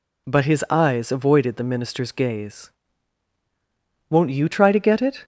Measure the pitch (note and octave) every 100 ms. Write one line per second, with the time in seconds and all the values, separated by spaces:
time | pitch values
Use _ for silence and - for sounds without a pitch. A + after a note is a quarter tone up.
0 | _ _ - C#3+ C#3 D3+ - D#3 D#3 B2
1 | A#2 C3+ C#3 D3 B2+ A#2 B2 B2 A#2+ -
2 | B2 - B2+ A2 G#2 - - _ _ _
3 | _ _ _ _ _ _ _ _ _ _
4 | _ D#3+ E3+ C3+ D#3 - G3+ G#3 G#3+ G#3+
5 | C4 -